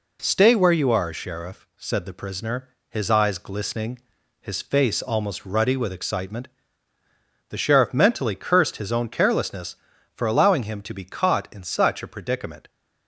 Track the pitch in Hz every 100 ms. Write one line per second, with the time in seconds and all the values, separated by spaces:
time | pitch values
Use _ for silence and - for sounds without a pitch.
0 | _ _ - - 208 233 180 170 135 110
1 | 85 80 - 85 85 95 _ _ - 107
2 | 90 - 98 92 110 123 135 _ _ 110
3 | 101 110 104 98 - 101 - 113 110 123
4 | _ _ _ _ - 95 - 139 127 -
5 | - 110 104 95 98 107 113 135 110 90
6 | - 95 92 110 131 _ _ _ _ _
7 | _ _ _ _ _ - - 139 120 123
8 | 202 - 123 95 - 180 160 - 101 117
9 | 117 - 208 196 - 95 87 - _ _
10 | _ - 113 117 190 160 107 107 - 95
11 | 92 - 185 120 - 101 90 - 175 -
12 | 98 - 95 127 82 76 - _ _ _